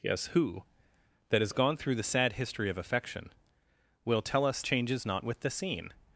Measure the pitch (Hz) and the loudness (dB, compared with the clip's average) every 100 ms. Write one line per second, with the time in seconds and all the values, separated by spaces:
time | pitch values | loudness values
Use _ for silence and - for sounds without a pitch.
0 | 101 98 - 175 131 90 - _ _ _ | 0 -2 2 2 2 -4 -14 _ _ _
1 | _ _ _ 110 107 - 131 156 143 120 | _ _ _ 2 2 4 2 2 -2 -2
2 | - 131 127 117 127 - 104 90 87 123 | 0 2 2 0 -6 -2 -2 -2 0 -2
3 | - - - - _ _ _ _ _ _ | -2 -12 -12 -20 _ _ _ _ _ _
4 | 117 113 - 139 139 131 - 127 120 127 | 0 2 4 2 2 0 0 0 2 -2
5 | 110 98 113 113 139 - 190 95 87 - | 0 -2 -2 -2 -4 -4 -6 -6 -8 -18
6 | _ | _